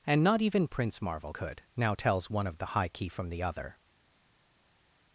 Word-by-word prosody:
And 145 +1 +6
not 215 +5 +6
even 205 -5 +4
Prince 120 -6 -2
Marvel 85 -7 -5
could - - -8
now 110 -4 +2
tells 95 -2 +1
one 105 -2 0
of 85 -4 -7
the - - -4
High - - +1
Ki 95 - -6
from 90 +1 -6
the 85 +1 -5
other. 90 -3 -5
105 Hz, 185 wpm, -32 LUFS, 90-145 Hz, -, And